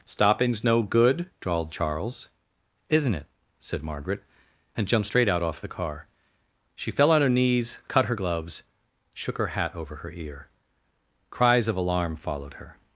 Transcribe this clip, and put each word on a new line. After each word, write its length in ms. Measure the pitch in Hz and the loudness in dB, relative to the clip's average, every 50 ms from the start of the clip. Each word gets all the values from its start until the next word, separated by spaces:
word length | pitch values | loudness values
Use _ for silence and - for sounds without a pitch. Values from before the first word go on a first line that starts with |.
| - | -12
"Stopping's 580 | - - - 107 101 107 - 127 123 117 107 113 | -12 0 4 4 4 4 4 2 0 0 0 2
no 200 | 120 117 117 110 | 2 2 2 2
good," 460 | - - 117 117 123 139 165 175 - _ _ | 2 4 6 6 6 4 0 -6 -10 _ _
drawled 320 | - 95 87 82 82 78 | -4 -2 -2 -2 -2 -4
Charles. 580 | - - 85 76 76 78 90 117 123 - - - _ _ _ _ _ _ _ _ _ _ _ _ | -4 -4 -2 -2 -2 -4 -4 -6 -8 -10 -16 -18 _ _ _ _ _ _ _ _ _ _ _ _
"Isn't 260 | 156 156 147 131 95 | 0 0 2 0 -2
it?" 120 | 76 71 _ _ _ _ _ _ _ | -2 -6 _ _ _ _ _ _ _
said 240 | - - - 76 76 | -8 -8 -6 -6 -4
Margaret, 400 | 78 76 73 71 90 101 - _ _ _ _ _ _ _ _ _ _ _ | -6 -8 -6 -4 -6 -6 -6 _ _ _ _ _ _ _ _ _ _ _
and 120 | - 101 | -4 0
jumped 200 | 92 120 110 101 | 2 2 0 0
straight 220 | - - 123 120 | 2 2 2 2
out 160 | 104 90 87 85 | 4 2 0 0
off 180 | 82 78 - | -2 -4 -6
the 60 | - | -12
car. 400 | - - - 90 78 73 78 - _ _ _ _ _ _ _ _ _ _ _ _ _ _ | -10 -6 -6 -6 -6 -6 -8 -14 _ _ _ _ _ _ _ _ _ _ _ _ _ _
She 160 | - - 117 | -8 -8 -4
fell 200 | - - 143 160 | 2 4 4 6
on 100 | 160 151 | 6 4
her 80 | 147 131 | 4 4
knees, 500 | 123 127 127 127 123 123 117 120 - - _ | 4 4 4 4 4 2 0 -2 -8 -12 _
cut 180 | - - 135 123 | 0 2 2 2
her 100 | 104 | 2
gloves, 500 | 120 104 95 87 85 82 80 82 - - _ _ _ _ _ _ _ _ _ _ _ | -2 -2 0 -2 -2 -2 -4 -6 -12 -14 _ _ _ _ _ _ _ _ _ _ _
shook 240 | - - - - - | -8 -6 -6 -2 -2
her 100 | 107 90 | -4 -2
hat 260 | - 101 87 80 - | 0 -2 -2 -2 -4
over 220 | 85 78 69 73 | -8 -8 -8 -10
her 140 | - - 85 | -12 -12 -12
ear. 380 | 82 85 80 76 71 71 - _ _ _ _ _ _ _ _ _ _ _ _ _ _ _ _ _ | -10 -8 -10 -10 -10 -12 -18 _ _ _ _ _ _ _ _ _ _ _ _ _ _ _ _ _
Cries 380 | - - 123 120 120 123 107 113 | 0 2 4 6 6 4 2 0
of 80 | 98 | 0
alarm 400 | 92 90 90 90 90 87 82 80 | 0 0 2 2 0 0 0 -4
followed 380 | 78 - 78 73 71 69 71 - | -6 -6 -6 -6 -6 -6 -10 -14
her. 240 | - 73 78 - _ _ _ _ | -16 -18 -18 -20 _ _ _ _